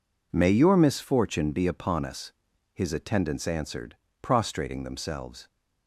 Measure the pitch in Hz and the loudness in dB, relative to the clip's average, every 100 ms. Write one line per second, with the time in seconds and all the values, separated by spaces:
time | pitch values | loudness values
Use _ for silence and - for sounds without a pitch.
0 | _ _ _ 85 87 107 170 190 151 - | _ _ _ 2 4 6 6 6 4 2
1 | - 131 98 - 76 71 90 - - 85 | -2 0 0 0 -2 0 -2 -2 -2 -2
2 | 67 - - _ _ _ _ - 87 78 | -4 -10 -16 _ _ _ _ -6 -4 -4
3 | - 104 80 69 - 82 76 67 60 - | -2 -2 0 -4 -4 -4 -6 -10 -12 -18
4 | _ _ - 123 104 - 65 67 65 65 | _ _ 0 0 0 -6 -6 -6 -8 -8
5 | - 73 62 64 - _ _ _ | -8 -8 -10 -16 -20 _ _ _